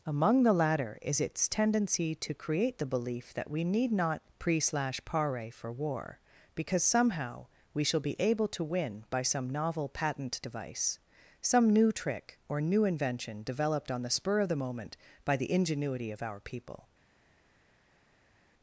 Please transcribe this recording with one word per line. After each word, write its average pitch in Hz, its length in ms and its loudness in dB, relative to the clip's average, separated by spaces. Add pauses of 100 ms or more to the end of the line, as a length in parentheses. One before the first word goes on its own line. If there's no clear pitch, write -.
Among 160 360 4
the 240 120 6
latter 156 500 2
is 143 180 0
its - 260 0
tendency 208 680 0
to - 180 -6
create 185 460 -2
the 147 80 -2
belief 123 480 -4
that - 160 -6
we 156 120 -2
need 220 280 2
not 170 320 0 (160)
pre 165 200 2
slash 139 460 -2
pare 131 460 -2
for 117 200 -10
war, 135 460 -6 (380)
because 170 280 0
somehow 156 640 2 (300)
we 147 80 2
shall 151 160 2
be 143 180 -2
able 214 300 2
to - 160 -6
win 147 480 -4
by 127 100 0
some 127 300 -2
novel 156 360 -2
patent 147 540 -4
device, 110 560 -6 (420)
some 233 300 4
new 220 220 6
trick - 480 -6 (100)
or 147 100 -2
new 180 240 2
invention 123 600 -2
developed 143 480 -2
on 123 100 -4
the 123 80 -6
spur 202 300 0
of 196 100 0
the 165 60 0
moment 127 420 -6 (260)
by 143 140 0
the 123 140 -2
ingenuity 143 580 0
of 107 140 -8
our 104 160 -8
people. - 500 -14 (1700)